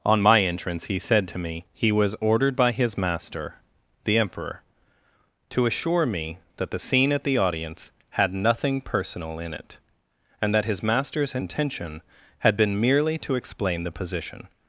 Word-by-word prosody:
On 110 Hz, 0 st, +5 dB
my 105 Hz, +1 st, +8 dB
entrance 90 Hz, -2 st, -2 dB
he 95 Hz, -, -2 dB
said 105 Hz, -1 st, +3 dB
to 90 Hz, -, -9 dB
me 85 Hz, -1 st, -6 dB
he 115 Hz, -, +2 dB
was 105 Hz, -1 st, +2 dB
ordered 115 Hz, +5 st, +3 dB
by 125 Hz, -1 st, +5 dB
his 120 Hz, -3 st, -1 dB
master, 85 Hz, -3 st, -3 dB, 0.5 s
the 105 Hz, -, +3 dB
Emperor, 110 Hz, -6 st, -2 dB, 0.9 s
to 125 Hz, -1 st, +2 dB
assure 165 Hz, +7 st, +1 dB
me 85 Hz, -5 st, -4 dB, 0.2 s
that -, -, -4 dB
the -, -, -3 dB
scene 130 Hz, +2 st, +4 dB
at 145 Hz, -, -1 dB
the 135 Hz, -2 st, +2 dB
audience 80 Hz, -6 st, -2 dB, 0.2 s
had 95 Hz, -2 st, +2 dB
nothing 115 Hz, +7 st, +1 dB
personal 80 Hz, -9 st, -3 dB
in 85 Hz, -1 st, -7 dB
it; -, -, -12 dB, 0.6 s
and 105 Hz, 0 st, +1 dB
that 110 Hz, -1 st, +3 dB
his 105 Hz, -6 st, -2 dB
master's 135 Hz, +5 st, 0 dB
intention 125 Hz, -, -4 dB, 0.4 s
had -, -, +4 dB
been 105 Hz, -1 st, +2 dB
merely 145 Hz, +6 st, +3 dB
to 135 Hz, -4 st, -2 dB
explain 95 Hz, -8 st, -3 dB
the 85 Hz, -, -5 dB
position. 85 Hz, 0 st, -7 dB
105 Hz, 170 wpm, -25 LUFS, 90-125 Hz, 0.9 s, my